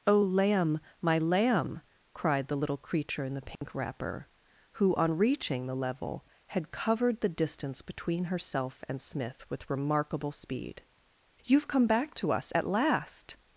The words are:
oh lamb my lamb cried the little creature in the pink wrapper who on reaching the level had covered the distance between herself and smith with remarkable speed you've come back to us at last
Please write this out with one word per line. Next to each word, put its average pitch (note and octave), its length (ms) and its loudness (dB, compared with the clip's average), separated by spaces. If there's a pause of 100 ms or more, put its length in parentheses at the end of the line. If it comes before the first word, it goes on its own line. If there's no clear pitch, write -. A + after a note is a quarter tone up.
oh G#3 120 6
lamb F#3+ 640 4 (220)
my D#3+ 160 4
lamb E3+ 640 2 (320)
cried C#3 340 0
the D3 80 -2
little C#3 220 0
creature - 460 -4
in C3+ 100 -4
the C3+ 80 -6
pink - 320 -10
wrapper - 540 -6 (460)
who F#3+ 220 4
on E3 220 2
reaching E3+ 480 0
the C3 100 -4
level C3+ 500 -4 (220)
had D#3+ 240 -4
covered A3+ 480 0
the G#3 80 0
distance D#3 540 -4
between F3 440 -4
herself C#3 640 -4
and C3+ 140 -4
smith - 480 -6
with - 200 -8
remarkable D3 600 -2
speed - 520 -10 (600)
you've C#4+ 240 4
come B3+ 180 4
back A3+ 300 2
to D#3 160 0
us - 220 -2
at - 140 2
last A3 720 -2 (180)